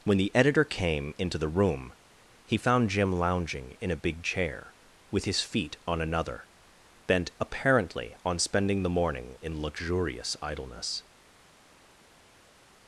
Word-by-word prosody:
When 100 -1 +4
the 95 +1 +2
editor 145 +5 +7
came 80 - -2
into 90 -2 -2
the 80 - -1
room 75 -7 +1 0.5
he 110 - +2
found 125 0 +4
Jim 100 -2 +2
lounging 85 -7 -1
in - - -3
a - - 0
big 85 0 -4
chair - - -2 0.4
with - - 0
his - - +3
feet - - -3
on 85 -1 -1
another, 80 0 -3 0.6
bent 90 -2 +2
apparently - - +1
on 90 -2 0
spending 100 +2 +2
the 90 - 0
morning 85 -9 -1
in 80 -1 -7
luxurious 80 -2 -2
idleness. 65 -2 -5
85 Hz, 135 wpm, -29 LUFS, 80-100 Hz, 0.6 s, editor